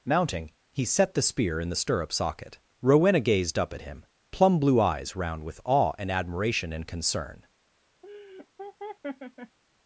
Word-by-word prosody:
Mounting, 90 - -1 0.2
he 135 -3 -3
set 190 - +2
the 145 - 0
spear 80 -10 +1
in 85 +1 -5
the 85 - -5
stirrup - - -1
socket. - - -4 0.2
Rowena 155 +8 +6
gazed 95 - +1
up - - -3
at - - -12
him, - - -15 0.3
plum 190 -2 +4
blue 140 -4 +4
eyes 105 - -1
round 80 -4 -6
with 80 +1 -12
awe 135 +3 +3
and 100 -2 -7
admiration 95 +1 -2
and 80 0 -9
concern. 85 -1 -4
100 Hz, 145 wpm, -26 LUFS, -, 0.3 s, Rowena